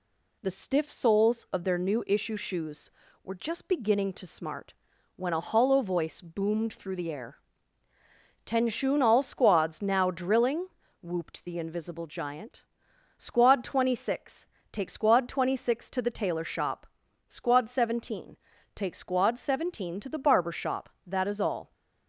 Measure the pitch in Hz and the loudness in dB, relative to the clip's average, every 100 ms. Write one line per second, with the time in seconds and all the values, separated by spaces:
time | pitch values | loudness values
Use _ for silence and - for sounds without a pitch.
0 | _ _ _ _ 196 - - 269 - - | _ _ _ _ -6 -4 0 0 0 0
1 | 240 214 220 240 - 180 180 175 185 220 | 2 4 4 2 -4 -4 -2 0 0 -2
2 | - 202 - 214 - 175 156 151 - _ | 0 -2 -2 -6 -4 -6 -6 -8 -10 _
3 | _ _ - 190 - 330 - 330 208 202 | _ _ -12 -8 -6 -6 -2 -2 2 0
4 | 196 185 180 - 160 139 - _ _ _ | 0 -6 -10 -8 -8 -8 -14 _ _ _
5 | _ - 180 165 - 220 262 269 202 175 | _ -8 -2 -2 2 2 4 4 2 0
6 | 160 - 170 180 196 214 220 - 190 185 | -2 -6 -10 -2 0 0 -2 -6 -8 -4
7 | 170 143 120 - _ _ _ _ _ _ | -4 -6 -10 -16 _ _ _ _ _ _
8 | _ _ _ _ - 226 233 - 269 294 | _ _ _ _ -2 0 0 0 0 2
9 | 240 233 277 - 240 170 160 - 196 190 | 6 4 2 4 6 6 2 -2 0 2
10 | 185 170 175 226 247 311 370 _ _ _ | 0 -2 2 2 2 0 -6 _ _ _
11 | 170 175 165 - - 170 165 165 160 165 | -4 -4 -4 -12 -8 -6 -4 -6 -6 -8
12 | 165 - 147 147 214 - _ _ _ _ | -10 -6 -6 -8 -12 -18 _ _ _ _
13 | _ _ - - 247 262 - 269 254 247 | _ _ -2 4 6 6 2 0 2 0
14 | - 180 - - - _ _ - 180 - | -2 -6 -6 -18 -18 _ _ -6 -6 0
15 | 214 240 247 - 254 269 - 226 - - | 4 4 4 0 0 2 0 -2 -2 -4
16 | 226 - 196 165 160 - 147 - - _ | -4 -2 -2 -2 -4 -2 -2 -4 -12 _
17 | _ _ _ - 240 247 226 - 226 233 | _ _ _ -6 4 4 4 0 0 0
18 | - 196 - - _ _ _ - 190 - | -4 -8 -10 -20 _ _ _ -6 -6 -6
19 | - 180 202 240 - 262 349 - 175 180 | -2 2 2 2 -2 -2 -2 -4 -6 -6
20 | 240 294 277 220 170 165 160 123 - _ | -6 0 4 4 2 -4 -4 -4 -8 _
21 | - 190 185 202 175 117 - _ _ _ | -6 -2 -2 0 0 -2 -10 _ _ _